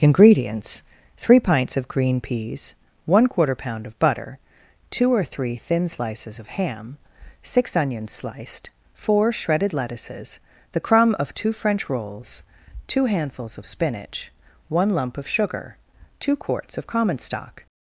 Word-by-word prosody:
INGREDIENTS. 145 - +7 0.4
Three 245 +2 +8
pints 155 - +2
of 135 -1 -3
green 130 -2 +1
peas, 115 -1 -3 0.3
one 210 +9 +6
quarter 165 - +1
pound 115 -3 -7
of 110 -2 -15
butter, - - 0 0.5
two 250 +1 +4
or 205 -7 +2
three 120 -3 -5
thin 170 +7 -1
slices 115 -4 -3
of 110 - -15
ham, 125 - -5 0.5
six 250 -5 +2
onions 125 -10 -1
sliced, - - -4 0.3
four 215 +2 +2
shredded 190 0 +1
lettuces, 120 -5 -4 0.3
the - - -1
crumb 225 +4 +5
of 140 -1 -3
two 220 - -1
French 210 -2 -1
rolls, 110 -3 -5 0.4
two 270 -1 +2
handfuls 140 - -3
of - - -12
spinach, - - -3 0.4
one 180 +6 +2
lump 130 -9 -2
of 140 -1 -7
sugar, 210 -4 -2 0.4
two 285 0 +1
quarts - - -5
of - - -6
common 225 - 0
stock. 110 - -3
150 Hz, 145 wpm, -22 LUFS, -, 0.5 s, Three